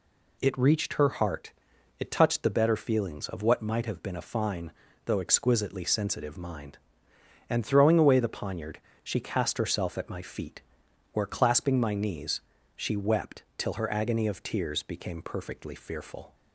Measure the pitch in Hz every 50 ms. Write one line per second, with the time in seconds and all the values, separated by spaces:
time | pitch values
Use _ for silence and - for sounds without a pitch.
0 | _ _ _ _ _ _ _ _ - 135 - 135 123 139 156 151 - - - -
1 | 143 135 - - 113 98 82 - - - _ _ _ _ _ _ _ _ _ _
2 | - - - - 165 156 - - - 110 101 113 113 113 110 - - - 110 110
3 | 101 87 76 76 - - - 92 104 113 120 - 110 107 110 120 113 117 95 85
4 | - 98 90 85 - - - 113 107 107 95 85 85 82 _ _ _ _ _ _
5 | _ - 113 98 90 - - - - 127 120 107 104 92 - 98 87 - - -
6 | 104 98 - 82 76 76 73 95 87 87 82 76 71 71 - _ _ _ _ _
7 | _ _ _ _ _ _ _ _ _ _ 120 120 110 - 135 143 139 156 170 170
8 | 156 143 131 131 120 110 - - 107 98 92 87 76 78 78 - _ _ _ _
9 | _ - - 123 - - - 131 123 - - - - - - - 95 90 - -
10 | - - 95 90 90 - - - 82 76 _ - _ _ _ _ _ _ _ _
11 | _ _ _ 110 104 - - - 131 117 123 - - 131 131 127 117 107 104 101
12 | 104 107 87 73 76 80 - - _ _ _ _ _ _ _ - - - 110 101
13 | 98 104 110 98 - - - - _ _ _ - - 110 87 - 113 104 107 107
14 | 110 117 113 113 110 107 98 - _ - - 104 87 76 76 - - - 85 -
15 | - 98 85 82 - - - 80 - - 71 _ - 78 73 - - - 82 76
16 | - - - - - - _ _ _ _